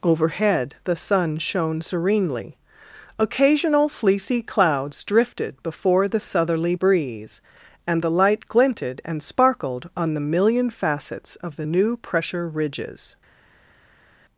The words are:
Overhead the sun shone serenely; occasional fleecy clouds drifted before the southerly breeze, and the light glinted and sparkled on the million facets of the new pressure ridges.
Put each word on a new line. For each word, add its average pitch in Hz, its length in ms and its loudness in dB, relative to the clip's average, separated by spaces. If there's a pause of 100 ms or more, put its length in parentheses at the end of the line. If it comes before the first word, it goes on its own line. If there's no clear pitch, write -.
Overhead 165 720 0 (100)
the 175 100 0
sun 165 420 0
shone 160 440 -2
serenely; 170 760 -2 (640)
occasional 294 720 2
fleecy 208 500 0
clouds 151 640 0
drifted 196 580 0
before 185 460 2
the 208 120 0
southerly 165 540 0
breeze, 160 720 0 (460)
and 165 160 0
the 165 80 0
light 196 360 2
glinted 220 560 0
and 156 200 -6
sparkled 170 720 0
on 160 180 -2
the 151 60 -2
million 208 500 2
facets - 680 -6
of 160 200 -10
the 156 100 -6
new 190 320 2
pressure 170 500 -4
ridges. 151 680 -6 (1200)